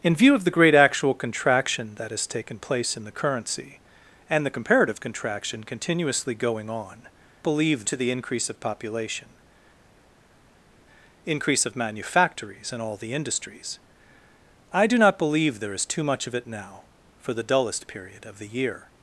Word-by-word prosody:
In 170 -2 +4
view 260 - +9
of 220 -9 +1
the 175 - +3
great 165 -2 +8
actual 140 -1 +7
contraction 125 -2 0
that 110 +1 -9
has 110 -1 -2
taken 115 -1 -8
place 120 +3 -2
in 115 - -11
the 105 - -14
currency 135 -5 -4 0.5
and 155 -1 +2
the 135 -2 -4
comparative 115 - +3
contraction 110 +2 -6
continuously 130 +2 -2
going 110 -1 -4
on, 110 -4 -10 0.4
believe 155 -6 +1
to 110 - -1
the 125 -2 -1
increase 125 -1 -3
of - - -11
population, 110 +1 -6 1.9
increase 150 -3 +2
of - - -7
manufactories 110 - -1
and 120 - -7
all 110 -2 -7
the 115 +5 -9
industries, 150 +1 -5 0.9
I 200 +4 +5
do 245 +2 +3
not 205 -3 +7
believe 155 -6 +1
there 105 -3 -7
is 95 - -1
too 160 - -3
much 135 -3 -1
of 125 - -11
it 120 0 -4
now 100 -4 -13 0.4
for - - -5
the 115 -1 -5
dullest 135 0 0
period 95 +4 -15
of 105 -2 -17
the 105 -1 -13
year. 130 +4 -5
125 Hz, 165 wpm, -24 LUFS, 110-150 Hz, 1.9 s, view